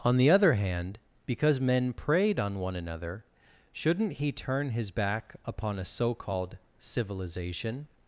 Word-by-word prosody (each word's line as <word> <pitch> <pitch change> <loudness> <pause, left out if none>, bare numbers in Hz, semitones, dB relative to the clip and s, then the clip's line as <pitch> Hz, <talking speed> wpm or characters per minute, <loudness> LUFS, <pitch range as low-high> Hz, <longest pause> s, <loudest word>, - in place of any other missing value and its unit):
On 125 +1 +5
the 130 +4 +8
other 195 -4 +8
hand, 95 -2 -2 0.3
because 135 +2 +2
men 125 -1 +2
preyed 185 - +2
on 100 -1 -1
one 95 -1 -3
another, 85 +3 -7 0.5
shouldn't 180 +6 +1
he 145 +1 -1
turn 135 +1 -2
his 115 -3 -2
back 100 +3 -2
upon 100 +1 -4
a 95 - -4
so 120 +5 +1
called 95 -5 -5 0.2
civilization? 95 - -4
110 Hz, 150 wpm, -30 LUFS, 95-135 Hz, 0.5 s, the